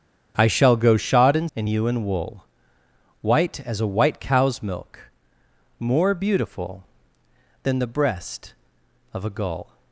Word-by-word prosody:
I 110 +1 +6
shall 125 +1 +5
go 115 -1 +5
shod 130 +5 +5
in 160 +1 -1
And 105 -1 -3
you 110 +2 0
in 120 -3 -2
wool, 95 -4 -5 0.8
White 155 +9 +1
as 115 -5 -6
a 110 - 0
white 120 +10 +1
cow's 130 -2 +1
milk, 95 -4 -8 0.8
More 150 +12 +2
beautiful 100 - -3 0.8
Than 130 -1 0
the 125 - -2
breast 110 - -3 0.6
of 95 - -7
a 110 - -4
gull. 90 -5 -6
115 Hz, 140 wpm, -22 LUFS, 100-135 Hz, 0.8 s, I